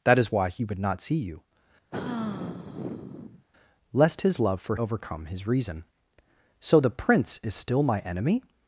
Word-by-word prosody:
That 125 +1 +8
is 115 -5 +2
why 95 - +2
he 115 +7 -5
would 105 -3 -7
not 95 -1 -2
see 155 - 0
you, 85 - -7 2.5
lest 155 +6 +5
his 190 -7 +2
love 95 -5 +1
for 110 - -3
overcome 110 -8 -5
his 95 +4 -10
reason." 115 -10 -1 0.7
"So - - +7
the - - +3
prince - - +3
is 110 -4 -2
still 125 - +2
my 120 -9 +1
enemy?" 125 - -1
110 Hz, 150 wpm, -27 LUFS, 90-125 Hz, 2.5 s, That